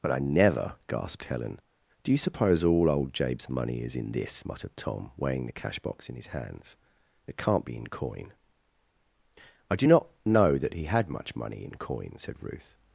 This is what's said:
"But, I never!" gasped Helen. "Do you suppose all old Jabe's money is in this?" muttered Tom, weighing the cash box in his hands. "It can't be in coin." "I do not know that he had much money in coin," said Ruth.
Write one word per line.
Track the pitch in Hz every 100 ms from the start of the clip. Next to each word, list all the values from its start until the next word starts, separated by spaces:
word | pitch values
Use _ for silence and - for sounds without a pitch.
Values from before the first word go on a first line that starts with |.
"But, | 80
I | 65
never!" | 69 78 101 64 50 - -
gasped | 53 50 -
Helen. | - 62 57 - _ _ _ _
"Do | -
you | 139
suppose | - - 101 85
all | 85 85 82
old | 71 67
Jabe's | - 64 62 -
money | 64 58 60
is | 58
in | 62 53
this?" | 55 - -
muttered | - - - -
Tom, | - 50 50 -
weighing | 69 65
the | 58
cash | - 53 -
box | - - -
in |
his | 60 -
hands. | 69 53 50 - - _ _ _ _ -
"It | -
can't | - 101
be | -
in | 58 55
coin." | - 62 50 - - _ _ _ _ _ _ _ _ _ - - _ _
"I |
do | 95
not | 143 165 - _
know | 107 110 92 69
that | 65
he | 85
had | 78 113 92
much | 62 -
money | 58 55 52
in | 50 -
coin," | - 62 50 -
said | - -
Ruth. | - - - _ _